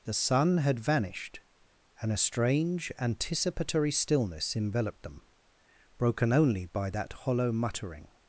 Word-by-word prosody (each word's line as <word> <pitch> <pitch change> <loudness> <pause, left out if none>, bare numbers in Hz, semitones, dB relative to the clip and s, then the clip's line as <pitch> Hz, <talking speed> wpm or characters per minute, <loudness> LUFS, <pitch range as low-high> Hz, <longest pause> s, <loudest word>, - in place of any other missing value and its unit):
The 110 - -6
sun 140 - +4
had 140 -6 +1
vanished, 110 - -2 0.6
and 110 - -2
a 105 - -1
strange, 150 - +1
anticipatory 155 - -1
stillness 120 - +1
enveloped 110 0 -3
them, - - -15 0.7
broken 120 -1 +1
only 125 -11 +4
by 100 +2 -4
that 105 -2 -5
hollow 125 -2 -1
muttering. 105 -8 -5
120 Hz, 125 wpm, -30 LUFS, 105-150 Hz, 0.7 s, sun